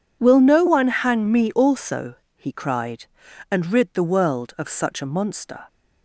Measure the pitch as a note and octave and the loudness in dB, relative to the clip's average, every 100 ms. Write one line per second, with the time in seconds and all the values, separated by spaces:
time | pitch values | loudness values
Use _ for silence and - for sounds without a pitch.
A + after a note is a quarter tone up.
0 | _ _ A#3+ C4+ C4 D4+ F4 D4+ B3+ A#3+ | _ _ 4 6 6 6 4 2 0 -2
1 | B3 A#3 G#3 A#3 A3 - C4+ C4 - B2 | -2 -2 0 0 0 2 2 0 -6 -8
2 | B2+ A#2+ _ _ C#3 - D3 B2 A#2 A#2 | -10 -16 _ _ -12 -8 -4 -4 -6 -12
3 | - _ - - - F#3+ E3 A#3+ - - | -18 _ -20 -20 -6 -4 0 0 0 -2
4 | E3+ F#3+ F3 B2+ A#2+ - D3 - D#3+ - | -2 0 0 -2 -8 -12 -10 -6 -6 -6
5 | C#3 E3 G#3 - - - - _ _ _ | -6 -4 -6 -8 -16 -18 -20 _ _ _